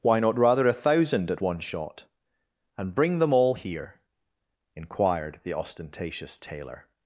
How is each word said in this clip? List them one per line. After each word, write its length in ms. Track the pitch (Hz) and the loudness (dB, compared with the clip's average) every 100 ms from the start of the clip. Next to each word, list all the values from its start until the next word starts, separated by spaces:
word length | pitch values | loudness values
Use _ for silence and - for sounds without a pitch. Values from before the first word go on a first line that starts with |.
"Why 180 | 117 113 | 4 4
not 180 | 113 120 | 4 4
rather 300 | 120 127 123 | 4 6 2
a 60 | |
thousand 560 | 117 147 160 160 120 87 | 2 2 2 2 0 -2
at 120 | 90 | -2
one 180 | 92 85 | -2 -4
shot, 460 | - 85 78 - _ _ _ _ _ _ _ - | -6 -8 -8 -12 _ _ _ _ _ _ _ -8
and 180 | 95 92 | -4 0
bring 240 | 165 175 | 0 2
them 140 | 156 | 4
all 200 | 131 127 | 6 4
here?" 500 | 123 95 80 71 _ _ _ _ _ _ _ _ | 2 -6 -8 -10 _ _ _ _ _ _ _ _
inquired 680 | - 82 - 98 85 78 - | -18 -12 0 0 0 -6 -10
the 120 | 90 | -8
ostentatious 800 | 78 - - 78 - 85 - 78 - | -6 -6 -10 -10 -8 -6 -8 -8 -10
tailor. 500 | - 76 65 62 _ _ | -8 -10 -12 -14 _ _